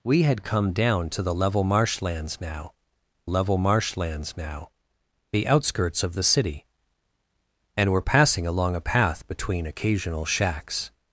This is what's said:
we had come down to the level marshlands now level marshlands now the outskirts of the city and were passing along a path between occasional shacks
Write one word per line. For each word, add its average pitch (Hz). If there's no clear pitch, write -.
we 147
had 143
come 101
down 95
to -
the 92
level 95
marshlands 95
now 78
level 95
marshlands 90
now 76
the 104
outskirts 131
of 87
the 92
city 85
and 98
were 95
passing 127
along 90
a 85
path 98
between 90
occasional 87
shacks -